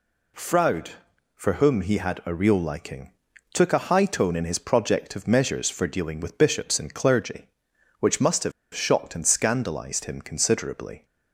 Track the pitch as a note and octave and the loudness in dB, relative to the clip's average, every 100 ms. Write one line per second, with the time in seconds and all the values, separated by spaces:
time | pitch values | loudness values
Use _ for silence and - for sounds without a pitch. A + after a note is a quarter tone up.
0 | _ _ _ - - F3 E3 F2 - - | _ _ _ -14 0 2 2 0 -6 -18
1 | _ _ _ _ - E2 C#3+ A#2 F2 G2+ | _ _ _ _ -2 4 4 4 0 0
2 | F#2 F2 - E2+ G#2 G2 E2 D2 - C2+ | 0 -4 -6 2 4 4 2 -6 -10 -12
3 | - _ _ _ _ - F3 D3 - F#3 | -14 _ _ _ _ 0 2 2 2 2
4 | G3 - F#2+ E2+ E2+ F2 - A#2+ A2+ G2+ | 2 0 0 0 -2 -4 2 0 2 -2
5 | - G2+ G2+ B2 C3+ C2 - - E2+ F#2 | -2 -8 2 2 2 -2 -6 -4 -4 -2
6 | D#2+ D#2 E2 _ D3 - - - D#2 - | -4 -6 -10 _ 2 2 -4 -4 -4 0
7 | C3+ B2 - - _ _ _ _ _ _ | 2 2 -2 -14 _ _ _ _ _ _
8 | A2 - D3 - E2+ - _ - - C#3 | 0 2 0 0 -4 -8 _ -8 0 0
9 | - E2+ D#2 - A2 B2 G2+ D2 C2 - | 0 -4 0 2 2 0 -2 -6 -6 -8
10 | - C#2 - D#2 - - C#2 - G1+ - | -8 -12 -10 -4 0 0 0 -10 -12 -14
11 | _ _ _ | _ _ _